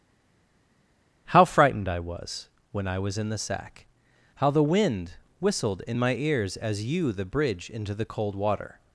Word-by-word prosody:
How 180 +2 +11
frightened 130 - +4
I 85 -1 -2
was 85 0 -8 0.2
when 100 -2 -5
I 95 +1 -3
was 100 +2 -4
in 110 0 -3
the 110 - -4
sack! - - -7 0.5
How 140 - +3
the 155 +1 +4
wind 145 - +2 0.3
whistled 175 - 0
in 120 +1 -3
my 125 +1 +2
ears 140 - -1
as 110 -3 -4
you 150 0 -1
the 100 -1 -6
bridge 95 - -2
into 105 -2 -7
the 110 +1 -5
cold 105 -2 -5
water! 100 0 -3
110 Hz, 170 wpm, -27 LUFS, 100-145 Hz, 0.5 s, How